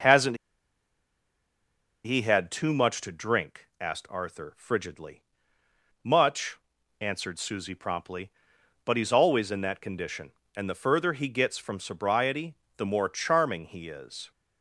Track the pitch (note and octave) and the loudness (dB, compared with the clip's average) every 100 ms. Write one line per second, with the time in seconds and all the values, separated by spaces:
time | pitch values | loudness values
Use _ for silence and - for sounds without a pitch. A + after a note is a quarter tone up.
0 | C3 C#3 C3 A#2 _ _ _ _ _ _ | 8 8 6 -6 _ _ _ _ _ _
1 | _ _ _ _ _ _ _ _ _ _ | _ _ _ _ _ _ _ _ _ _
2 | A2+ B2+ A2+ G2+ F2 - D#3 C#3+ A#2+ - | -2 -2 4 2 2 -4 -2 4 2 2
3 | - E2 G#2+ A#2 D2+ - _ _ E2+ D#2 | -12 -10 0 0 -2 -16 _ _ -6 -6
4 | - F#2 F2 - D2+ _ - A2+ F2+ C#2+ | -8 -8 -8 -10 -16 _ -2 -2 -2 -14
5 | D#2 D2 _ _ _ _ _ _ _ _ | -16 -16 _ _ _ _ _ _ _ _
6 | A#2 E3 D3 - - - _ _ _ _ | 2 6 6 2 -10 -12 _ _ _ _
7 | G#2 F#2+ F#2+ E2+ - G2+ F2+ F2+ G#2 F2 | -6 -4 -8 -8 -8 -8 -8 -8 -4 -6
8 | - F2+ F#2+ _ _ _ _ _ - A#2+ | -6 -10 -10 _ _ _ _ _ -2 0
9 | G#2+ B2 F3 B2+ G2+ G2+ G2 G2 G#2+ F2+ | 4 4 6 4 0 -4 -4 -6 -8 -8
10 | E2+ - D2 _ _ - G2 F2+ C3 D#3+ | -8 -8 -14 _ _ -8 -8 -2 0 2
11 | F3 C#3 C#3 A#2+ B2+ - - G2 - F2+ | 0 -2 -4 0 0 -2 -8 -10 -8 -4
12 | G2+ A2 C3 C#3 E3 - _ - G2+ G2+ | 2 2 2 -4 -8 -14 _ -6 0 0
13 | F#2+ - - E3 D3+ F2 D#2+ F2+ E2 C#2+ | 0 -4 2 2 2 -2 -8 -12 -12 -12
14 | B1 - - _ _ _ | -14 -16 -18 _ _ _